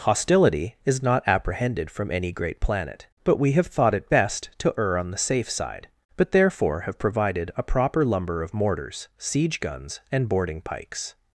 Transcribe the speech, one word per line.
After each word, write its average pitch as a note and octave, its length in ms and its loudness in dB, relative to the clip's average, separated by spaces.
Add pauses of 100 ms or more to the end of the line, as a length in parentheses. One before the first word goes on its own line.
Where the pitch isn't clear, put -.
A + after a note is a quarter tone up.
Hostility A2 800 2
is C3 200 0
not B2+ 240 2
apprehended F#2+ 640 -2
from G2+ 180 -6
any F2+ 220 -2
great E2+ 280 -6
planet, F2+ 460 -2 (180)
but F3+ 140 4
we C#3 140 2
have E3+ 160 2
thought A#2 260 4
it G2 160 -4
best G#2+ 480 0
to - 180 0
err F#2+ 220 0
on F2+ 140 -4
the F#2+ 60 -8
safe B2+ 300 -2
side, - 420 -8 (280)
but - 140 2
therefore G#2+ 500 2
have - 160 -8
provided G2 580 0
a - 60 -4
proper C#3 420 2
lumber F2+ 380 0
of E2 100 -6
mortars, G2+ 580 -2 (100)
siege D#3 400 -2
guns, C#2 400 -8 (120)
and C3 160 0
boarding F2+ 320 0
pikes. - 540 -10 (220)